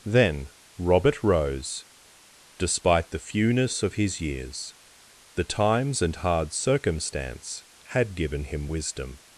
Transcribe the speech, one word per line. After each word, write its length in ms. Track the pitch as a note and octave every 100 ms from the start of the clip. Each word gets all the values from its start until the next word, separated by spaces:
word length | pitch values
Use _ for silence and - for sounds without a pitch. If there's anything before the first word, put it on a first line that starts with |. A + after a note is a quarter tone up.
Then 460 | G#2 A#2 G#2 D2 C#2 - - -
Robert 460 | F2 F2+ F#2+ -
rose. 640 | G#2+ F2 C#2+ C2+ C2 - - - - - - - - -
Despite 540 | F2+ - F#2 E2+ -
the 80 | E2
fewness 640 | - G#2+ A2 B2 B2+ -
of 120 | G2
his 260 | G#2+ G#2 -
years, 520 | D#2 C2+ B1+ - - - - - - - -
the 80 | -
times 580 | F2 - G#2+ A2+ C#3 C3
and 140 | E2+
hard 380 | - F2+ E2+ D#2
circumstance 1120 | - - C#3 - D#2 - D2 C2 - - - - -
had 300 | - B2+ A2+
given 300 | E2+ D2+ C#2+
him 240 | C#2+ D2+ D2
wisdom. 520 | D#2+ D#2 - C2 B1+ -